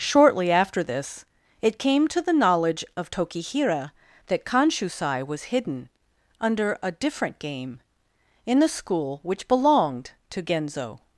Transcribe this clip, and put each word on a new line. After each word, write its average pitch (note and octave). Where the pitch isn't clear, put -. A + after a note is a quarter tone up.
Shortly G#3
after F3+
this, C3+
it A3
came C#4+
to F4
the E4+
knowledge F3
of F3+
Tokihira E3+
that F3
Kanshusai F3
was D3+
hidden, D3+
under G#3+
a F#3
different G3
game, C3
in B3+
the D#4+
school D3
which F#3
belonged B3+
to F#3+
Genzo. D3+